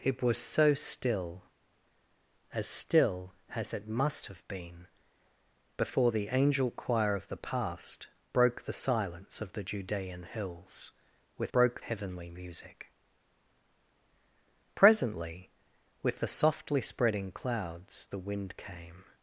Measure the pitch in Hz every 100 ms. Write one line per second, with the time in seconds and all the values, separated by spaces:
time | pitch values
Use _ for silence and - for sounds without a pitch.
0 | 135 123 123 113 - - 151 139 - -
1 | 127 104 87 90 _ _ _ _ _ _
2 | _ _ _ _ _ 117 107 - - 160
3 | 120 92 92 - _ 117 104 107 107 113
4 | 147 - - 92 - 98 87 87 85 _
5 | _ _ _ _ _ _ _ - 117 -
6 | 120 110 101 131 143 139 127 - - 117
7 | 104 101 - - - 127 101 90 - -
8 | - _ _ 127 123 - - - - 117
9 | 95 85 95 - 101 - 98 101 92 101
10 | 92 90 87 117 98 85 90 - - _
11 | _ _ _ - 113 123 123 - - 107
12 | 98 90 87 87 90 85 - - - _
13 | _ _ _ _ _ _ _ _ _ _
14 | _ _ _ _ _ _ _ - 208 214
15 | 120 90 82 87 - _ _ _ _ _
16 | 131 - 110 - 156 - - 143 - -
17 | 120 101 95 - 127 117 87 85 92 -
18 | - 98 92 101 95 - - 90 82 85
19 | - _